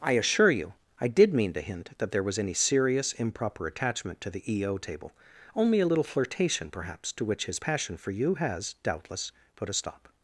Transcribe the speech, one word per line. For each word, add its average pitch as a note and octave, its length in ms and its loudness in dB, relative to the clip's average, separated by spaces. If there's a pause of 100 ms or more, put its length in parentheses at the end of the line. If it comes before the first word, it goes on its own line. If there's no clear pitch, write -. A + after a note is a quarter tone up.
I D3 100 2
assure E3+ 380 6
you, F#2 220 -4 (260)
I B2 80 0
did F#3 260 6
mean G#2 200 2
to D#2 80 -4
hint E2+ 360 -10
that - 140 -4
there G2 120 2
was F#2+ 160 -2
any G2 140 0
serious, C3 600 2
improper A2 540 -4
attachment F#2+ 540 -4
to - 80 -6
the F#2 220 -8
E G2+ 140 0
O G2 120 -2
table; - 380 -10 (400)
only A3 240 4
a F3+ 80 4
little D#3+ 160 4
flirtation, C#3 680 0
perhaps, E2+ 440 -10
to - 120 -4
which G#2 220 -2
his F2+ 120 -6
passion C#3 400 -2
for - 140 -6
you C3+ 240 0
has, A#2+ 480 -4
doubtless, - 480 -4 (240)
put G2+ 140 -6
a G2 40 -6
stop." - 360 -8 (140)